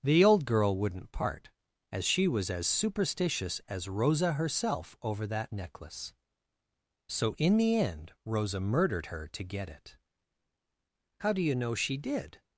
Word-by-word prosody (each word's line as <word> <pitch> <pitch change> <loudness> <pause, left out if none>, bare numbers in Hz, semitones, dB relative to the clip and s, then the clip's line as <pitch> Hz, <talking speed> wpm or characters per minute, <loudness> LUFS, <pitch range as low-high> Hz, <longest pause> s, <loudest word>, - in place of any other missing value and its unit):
The 155 +7 +7
old 210 -7 +7
girl 105 -5 +3
wouldn't 95 -2 -4
part, - - -5 0.4
as - - -4
she 190 +1 +4
was 105 - 0
as 90 -2 -3
superstitious 180 - +1
as 95 -2 -6
Rosa 150 - +2
herself 160 - -2
over 110 -2 -4
that 110 +1 -5
necklace; 95 -5 -10 1.0
so 110 -1 -1
in 180 +7 +5
the 225 0 +4
end 85 - -2
Rosa 105 -3 -2
murdered 130 - +1
her 80 -2 -9
to 100 - -9
get 100 -1 -7
it." 75 -2 -19 1.2
"How 210 +1 +2
do 190 - -2
you 150 -6 +1
know 120 -2 -2
she 135 +7 0
did?" 275 - -6
110 Hz, 155 wpm, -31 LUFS, -, 1.2 s, The